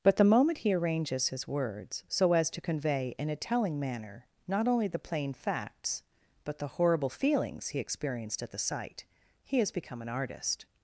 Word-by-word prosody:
But 195 0 +8
the 205 - +7
moment 255 +10 +7
he 210 -3 +2
arranges 160 -7 +1
his 130 +1 -6
words 120 -8 -4
so 180 -2 +4
as 165 -1 +5
to 170 - -7
convey 145 -7 -1
in 150 +2 -2
a 150 - -1
telling 200 -3 0
manner 120 -4 -6 0.2
not 200 +5 +1
only 240 -4 +3
the 170 -3 -4
plain 145 -5 -3
facts, 125 - -3 0.4
but 150 0 -6
the 145 - -4
horrible 165 -1 +3
feelings 280 - 0
he - - -3
experienced 120 -7 -3
at - - -8
the - - -12
sight, - - -3 0.4
he 265 - +1
has 210 - +2
become 130 - -7
an 115 - -9
artist. 130 +2 -2
155 Hz, 190 wpm, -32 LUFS, 130-195 Hz, 0.4 s, But